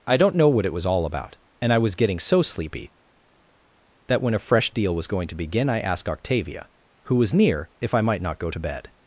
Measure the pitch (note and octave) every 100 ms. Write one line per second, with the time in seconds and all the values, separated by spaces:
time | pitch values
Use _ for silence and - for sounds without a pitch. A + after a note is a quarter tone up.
0 | - C3+ F#3+ F3 D3+ A#2+ F#2 E2 F#2 F#2
1 | D#2 D2+ - - _ _ A#2+ A#2 A2+ -
2 | A2 F2+ - F#3 E3 - D#2+ - - _
3 | _ _ _ _ _ _ _ _ _ _
4 | - B2 B2 A2 - A2+ - - G2 E2+
5 | D#2+ F#2+ F2 D#2+ D#2+ G#2+ C#3 G#2+ F#2+ F2
6 | - D#2 - B2 E2 - - _ _ _
7 | - B2 A2 F#2 G#3+ D2+ D#2 _ A2+ A#2
8 | G#2+ G2+ F2 D#2+ E2 E2 D#2+ C2+ - _